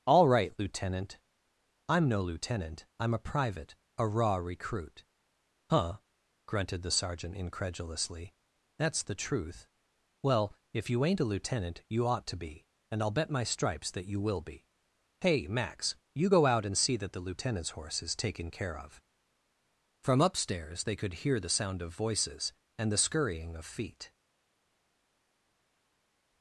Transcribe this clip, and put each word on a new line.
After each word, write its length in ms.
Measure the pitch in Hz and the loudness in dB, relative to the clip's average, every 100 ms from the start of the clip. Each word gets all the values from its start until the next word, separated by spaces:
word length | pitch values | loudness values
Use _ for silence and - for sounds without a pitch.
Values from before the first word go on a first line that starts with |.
| - | 8
"All 200 | 160 156 | 8 8
right, 240 | 123 90 - | 6 4 -2
Lieutenant." 600 | 98 - 95 92 98 - _ _ _ _ _ _ - | -4 -2 -2 -2 -4 -12 _ _ _ _ _ _ 0
"I'm 200 | 170 147 | 4 4
no 160 | 104 | 4
Lieutenant 640 | 90 85 - 117 82 82 - - | 0 -4 -4 -4 -4 -8 -16 -4
I'm 140 | 117 | -2
a 60 | 113 | -2
private, 560 | - 147 127 92 - - _ - | -2 -2 -2 -4 -12 -20 _ -2
a 80 | 113 | 0
raw 280 | 110 113 | 2 4
recruit." 680 | 95 87 90 - 110 78 - _ _ _ _ _ _ _ | 2 -2 -6 -4 -4 -6 -14 _ _ _ _ _ _ _
"Huh?" 300 | 165 85 104 _ _ _ _ - | 2 2 -6 _ _ _ _ -4
grunted 340 | 107 92 92 | -2 0 -2
the 80 | 87 | 0
Sergeant 460 | - 92 87 87 | 0 0 -6 -8
incredulously. 1000 | 92 90 - 95 85 85 80 - 85 87 _ _ _ _ - | -6 -6 -4 -6 -6 -8 -6 -6 -6 -12 _ _ _ _ -4
"That's 260 | 156 - | -2 -2
the 100 | - | -4
truth." 560 | - - 127 78 - - _ _ _ _ _ | -6 -2 -2 -4 -10 -20 _ _ _ _ _
"Well, 320 | 139 117 104 - _ | 2 2 2 -4 _
if 160 | 117 - | -6 0
you 160 | 120 | 2
ain't 140 | 147 196 | 2 2
a 60 | |
Lieutenant 580 | 123 98 - 127 87 85 _ | 2 0 -2 -2 -2 -6 _
you 200 | 113 120 | 0 2
ought 180 | 117 - | 0 -2
to 100 | 87 | -8
be 300 | 82 78 _ _ _ | -8 -12 _ _ _
and 80 | 107 | 0
I'll 100 | 107 | 0
bet 180 | 107 160 | 0 0
my 160 | 143 | 0
stripes 440 | 113 - 131 76 - | -2 0 0 0 -4
that 140 | 101 | -6
you 140 | 92 101 | -4 -2
will 220 | 104 92 | 0 0
be. 260 | 78 - _ _ _ _ _ _ | -4 -14 _ _ _ _ _ _
Hey, 260 | 185 147 76 | 2 2 2
Max, 480 | 123 95 - - - _ | -2 -2 -4 -6 -6 _
you 160 | 135 190 | 0 6
go 200 | 185 139 | 8 8
out 180 | 117 | 4
and 100 | 104 | 2
see 220 | 98 - 120 | 0 2 0
that 160 | 98 | -2
the 60 | 98 | -6
Lieutenant's 520 | 90 87 131 101 80 | -6 -4 -2 -2 -4
horse 300 | - 80 - | -8 -8 -8
is 140 | 82 | -6
taken 340 | - 107 - 82 | -2 -2 -4 -8
care 300 | - 92 73 | -6 -6 -6
of." 240 | 73 - _ _ _ _ _ _ _ _ _ _ | -12 -20 _ _ _ _ _ _ _ _ _ _
From 220 | - 131 | 2 6
upstairs 600 | 180 - - 90 80 85 | 4 2 -4 -4 -6 -6
they 100 | - | -4
could 260 | 98 101 85 | -2 -4 -2
hear 180 | 143 123 | 0 0
the 120 | 87 | 0
sound 320 | - 101 92 | -2 -2 -4
of 100 | 85 | -6
voices 580 | 85 110 104 - - - - _ - | -4 -2 0 -4 -4 -8 -8 _ -4
and 120 | 110 | 0
the 60 | 104 | 2
scurrying 580 | - 160 131 82 82 | 2 2 0 -2 -8
of 120 | 80 - | -10 -10
feet. 440 | - 107 - - _ _ _ _ _ _ _ _ _ _ _ _ _ _ _ _ _ _ _ _ _ _ _ | -8 -8 -10 -20 _ _ _ _ _ _ _ _ _ _ _ _ _ _ _ _ _ _ _ _ _ _ _